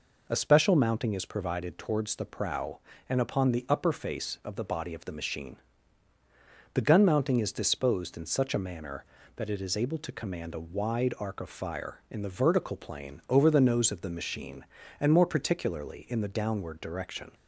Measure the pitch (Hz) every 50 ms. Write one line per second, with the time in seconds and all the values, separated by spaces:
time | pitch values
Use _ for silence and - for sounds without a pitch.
0 | _ _ _ _ _ _ 120 - - _ 147 156 - - 185 151 120 113 117 117
1 | - 110 101 95 - _ - 104 87 90 85 90 90 87 - - - - 107 107
2 | 107 - - - - - - - 104 87 73 67 69 76 78 - _ - - -
3 | _ - 131 127 120 - - 139 131 131 117 123 - - 147 - - 131 120 -
4 | - 92 73 69 - - - - _ 113 101 120 104 - 92 82 82 87 82 80
5 | - 92 80 76 76 - - 78 69 65 - - _ _ _ _ _ _ _ _
6 | _ _ _ _ _ _ _ _ - - - - - _ _ - 110 - 156 196
7 | 208 185 156 147 139 - 127 120 107 98 - - 104 - - - - 127 110 92
8 | 90 - - 85 80 - - - - - - 110 92 90 90 82 78 71 71 69
9 | - _ - - - - _ - 113 104 104 92 98 92 - 104 117 135 156 156
10 | - - - - - 98 90 85 82 82 85 82 82 82 90 98 104 110 117 120
11 | 127 127 - - 104 98 - - 92 - - - - 85 80 73 - - - -
12 | _ _ - 107 101 98 90 - 127 156 180 180 - - 98 - - - 85 71
13 | 71 69 69 73 _ - 127 139 143 160 151 143 131 123 120 120 117 - 104 87
14 | - 92 85 82 - - - 73 69 67 67 69 - _ - - - - - -
15 | 143 147 156 170 180 170 - 147 - - 170 - - 110 85 76 71 67 - -
16 | - - 123 110 104 98 92 110 104 110 110 104 87 82 78 78 - 82 82 92
17 | 92 - - - - - - _ _